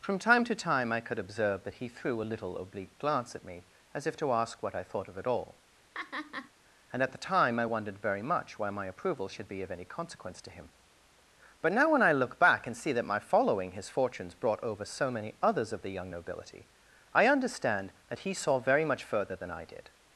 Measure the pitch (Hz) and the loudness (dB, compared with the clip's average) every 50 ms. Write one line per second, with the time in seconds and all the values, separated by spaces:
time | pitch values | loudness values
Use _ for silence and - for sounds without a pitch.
0 | - - 202 185 - 220 240 240 240 240 220 - - 175 151 131 123 117 113 117 | -2 -2 -2 0 6 6 6 6 6 2 -2 -4 0 2 2 2 2 2 0 -2
1 | 113 - 117 110 95 95 104 - 107 101 98 92 - 101 - - 127 120 - - | -2 -4 -6 -6 -6 -6 -2 0 2 2 2 0 -4 -10 -10 -8 -10 -10 -10 -6
2 | - 156 123 113 107 110 110 101 - 90 90 - 92 98 98 101 95 - _ _ | -4 -4 -2 -2 -2 -4 -4 -6 -6 -6 -6 -8 -10 -10 -10 -12 -12 -12 _ _
3 | - 147 151 127 120 - - - - 98 87 87 92 _ _ - _ _ - 147 | -2 0 0 0 -2 -4 -12 -14 -12 -12 -14 -14 -16 _ _ -20 _ _ -8 -4
4 | 139 160 156 - 160 139 120 113 113 - - - - 101 92 90 90 - - 104 | -4 -4 -4 -2 0 2 4 2 2 0 -4 -6 -6 -4 -4 -4 -6 -4 -6 -6
5 | 95 - 92 95 90 127 123 101 82 - - _ _ _ _ _ _ _ _ - | -6 -6 -12 -6 -2 0 0 0 -2 -6 -14 _ _ _ _ _ _ _ _ -14
6 | 311 - - 285 294 294 - 262 254 - _ _ _ - _ _ _ _ - 123 | -12 -8 -10 -10 -10 -8 -12 -14 -14 -14 _ _ _ -20 _ _ _ _ -2 -2
7 | 131 131 - - - - 190 180 156 127 117 120 117 113 117 110 104 107 98 101 | -2 -2 -2 -10 -6 0 4 4 4 4 4 0 0 0 0 -2 -2 -4 -8 -4
8 | - 107 98 101 107 143 170 - - - - - 104 101 101 104 98 95 92 - | -2 -2 -2 0 -2 -2 -2 -2 -2 -6 -6 -4 -4 -4 -4 -4 -6 -8 -10 -4
9 | - 190 160 123 95 98 - - 107 - 101 95 95 87 92 87 - - - - | -4 -4 -2 -2 -4 -8 -6 -12 -10 -8 -8 -8 -6 -6 -8 -10 -10 -12 -10 -10
10 | 170 185 - - - 92 90 - - - 92 90 - - _ _ _ _ _ _ | -10 -10 -12 -12 -12 -12 -12 -12 -18 -18 -18 -18 -18 -20 _ _ _ _ _ _
11 | _ _ _ _ _ _ _ _ - - - _ - 160 190 240 294 330 311 269 | _ _ _ _ _ _ _ _ -20 -20 -12 _ 0 2 4 6 6 6 6 8
12 | 214 175 151 135 127 120 - - 175 175 127 107 - 127 113 - - 160 127 117 | 8 8 6 6 4 0 4 6 8 8 8 6 0 -8 -8 -4 -2 0 0 0
13 | 95 82 101 104 - - - 208 269 226 120 98 92 92 90 104 95 - - 143 | 2 2 0 -2 0 4 4 4 6 4 2 2 0 -4 -6 -10 -12 -4 0 0
14 | 131 120 - - 98 85 - - - 117 107 - - 120 104 98 101 - - - | 0 0 -2 -8 -10 -10 -8 -2 0 0 0 2 -2 -6 -4 -6 -8 -10 -4 -2
15 | 147 131 123 110 104 110 - - - 214 220 151 113 - 110 95 - 98 95 92 | -2 -2 -2 -4 -6 -8 -4 0 2 2 2 2 -2 -2 -4 -8 -6 -8 -6 -6
16 | 90 92 87 87 85 90 85 82 - - - - - _ _ _ _ _ - - | -8 -8 -10 -10 -8 -8 -8 -8 -10 -14 -18 -20 -20 _ _ _ _ _ -20 -20
17 | - _ - 160 196 247 294 277 254 208 - - - 123 107 98 98 92 - - | -20 _ 4 6 6 6 6 4 2 -2 -4 -2 0 0 0 0 -2 -6 -12 -18
18 | _ _ 123 - - 95 95 - - 156 135 127 117 135 135 151 160 151 127 - | _ _ -10 -6 -4 -6 -6 -2 2 2 2 2 4 4 4 4 4 2 -2 -2
19 | - - - 107 98 - 95 - 92 90 85 82 82 - - - - - _ _ | -2 -2 -2 -2 -2 -2 -6 -8 -8 -8 -8 -10 -10 -12 -16 -18 -18 -20 _ _
20 | _ _ _ | _ _ _